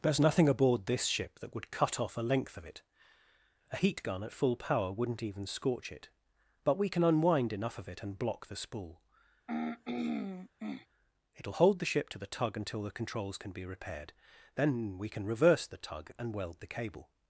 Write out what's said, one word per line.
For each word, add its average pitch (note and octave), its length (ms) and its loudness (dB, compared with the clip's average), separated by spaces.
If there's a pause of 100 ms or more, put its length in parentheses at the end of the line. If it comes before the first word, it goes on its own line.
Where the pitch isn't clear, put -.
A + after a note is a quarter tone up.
There's D3 200 4
nothing D#3 280 8
aboard B2 380 6
this B2 200 0
ship - 340 -4
that - 140 -12
would - 160 -8
cut - 300 2
off A2 160 -2
a A#2 60 -4
length B2+ 340 0
of - 100 -12
it - 160 -16 (920)
a - 40 -6
heat F#3 260 2
gun G2 220 -4
at A#2 80 -10
full B2 240 2
power A2 340 0
wouldn't A#2 320 -2
even G2+ 240 -4
scorch - 460 -4
it - 160 -16 (560)
but C#3 140 2
we G3+ 100 2
can F3 160 2
unwind D#3 480 4
enough G#2+ 260 -4
of G#2 100 -10
it, F2+ 140 -10
and G2+ 160 -6
block - 300 -4
the G2+ 80 -10
spool. F2 440 -10 (2250)
It'll - 280 -4
hold F#3 180 6
the F3 60 -4
ship - 240 -2
to - 100 -12
the G2 80 -8
tug A2 300 -4
until G#2+ 260 -4
the G2+ 80 -6
controls G#2 460 -6
can G2+ 140 -12
be F#2 140 -10
repaired, F2 460 -10 (440)
then A#2 420 0
we G2+ 100 -6
can G#2 180 -6
reverse B2 400 4
the - 120 -16
tug - 420 -12
and A#2 160 -6
weld F2+ 240 -6
the - 80 -16
cable." F#2+ 440 -8 (180)